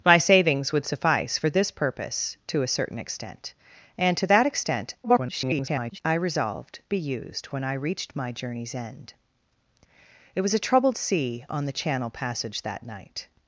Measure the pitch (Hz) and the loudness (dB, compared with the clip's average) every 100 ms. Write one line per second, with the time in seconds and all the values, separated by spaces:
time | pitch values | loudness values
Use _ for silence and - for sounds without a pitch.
0 | 180 170 - 190 165 139 139 151 - 143 | 8 6 8 6 6 2 2 0 0 0
1 | 165 131 73 - 156 180 202 - 139 - | 2 2 0 -2 2 2 0 0 -2 -2
2 | - - - - - 156 127 - 127 117 | -8 -6 -8 -10 -4 -2 0 -2 -4 -6
3 | - - 107 - - _ _ - - - | -10 -10 -12 -12 -16 _ _ -20 -20 0
4 | 180 175 180 202 269 - - 120 98 - | 0 2 4 6 4 0 -2 -4 -4 -10
5 | 226 247 123 - 131 135 135 143 117 - | 2 2 2 -4 -2 -2 0 -2 -4 -4
6 | 160 165 180 151 110 113 - - _ 196 | 0 0 0 0 -2 -4 -12 -20 _ -4
7 | 147 123 - - - 135 135 135 143 185 | -2 -4 -6 -12 -8 -4 -4 -2 -4 -4
8 | - 147 127 117 123 120 117 127 117 139 | -6 -6 -6 -6 -6 -6 -6 -8 -8 -12
9 | 123 - _ _ _ _ _ _ _ _ | -18 -20 _ _ _ _ _ _ _ _
10 | - - _ - 196 214 - 262 262 247 | -20 -20 _ -2 0 0 4 4 4 0
11 | - 180 127 120 - 147 143 - 160 131 | 0 0 0 -4 -6 -4 -4 -4 -2 -2
12 | 117 - 127 117 113 - 107 98 120 104 | -4 -6 -6 -4 -6 -6 -8 -8 -10 -14
13 | - - - _ | -12 -14 -16 _